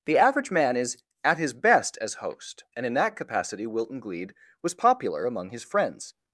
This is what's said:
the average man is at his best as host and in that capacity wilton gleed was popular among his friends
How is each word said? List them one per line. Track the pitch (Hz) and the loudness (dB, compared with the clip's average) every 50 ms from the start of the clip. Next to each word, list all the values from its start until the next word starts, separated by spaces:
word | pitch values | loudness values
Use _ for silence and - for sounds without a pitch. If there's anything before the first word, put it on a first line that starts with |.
| _ | _
the | - 156 | 4 6
average | 127 202 262 277 285 277 - | 6 6 6 4 2 -4 0
man | 190 165 147 127 123 | 2 2 2 2 2
is | 123 123 117 - - _ _ _ _ - | 0 -2 -4 -6 -10 _ _ _ _ 0
at | 147 170 | 0 2
his | 160 165 135 117 | 2 -2 -4 -4
best | 123 - 226 233 - - - - - | 2 4 6 6 6 4 0 -8 -8
as | - - - | -8 -8 -8
host | - 107 85 - _ - - - - - _ _ | -6 -8 -8 -8 _ -16 -18 -18 -20 -20 _ _
and | 117 123 | -6 -6
in | 120 120 | -2 0
that | 139 196 - 156 | 0 0 0 -2
capacity | - - - 113 98 87 - - 95 110 | -8 -10 -4 -2 -4 -2 -4 -6 -8 -8
wilton | 117 110 113 117 - 135 131 | -4 -2 -4 -4 -4 -8 -12
gleed | 110 104 90 85 92 98 - _ _ _ _ _ - | -10 -8 -8 -8 -8 -10 -12 _ _ _ _ _ -8
was | 175 - | -8 -6
popular | - - 240 254 247 139 98 80 73 87 | 2 2 2 2 4 -2 -4 -2 -2 -4
among | 123 120 92 90 95 | -4 -4 -4 -8 -8
his | 113 117 - | -10 -14 -12
friends | - - 202 180 107 80 104 - - _ _ _ _ | -2 0 0 0 0 -4 -10 -18 -20 _ _ _ _